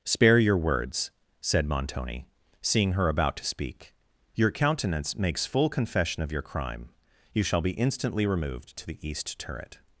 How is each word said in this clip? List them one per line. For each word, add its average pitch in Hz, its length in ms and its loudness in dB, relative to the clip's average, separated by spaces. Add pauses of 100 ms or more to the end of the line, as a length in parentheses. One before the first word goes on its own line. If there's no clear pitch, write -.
"Spare 117 360 6
your 104 180 4
words," 65 540 0 (300)
said 76 260 2
Montoni, 67 580 -4 (360)
seeing 98 320 2
her 92 140 2
about 76 300 2
to - 80 -12
speak, - 480 -8 (400)
"your 110 180 4
countenance 107 640 -2
makes 87 300 -2
full 147 240 0
confession 95 540 -2
of 73 80 -4
your 76 100 -4
crime., 58 480 -8 (440)
You 107 100 2
shall 90 180 2
be 90 100 0
instantly 113 540 0
removed 76 520 -2
to - 100 -12
the 80 100 -10 (100)
east - 300 -6
turret." - 400 -12 (240)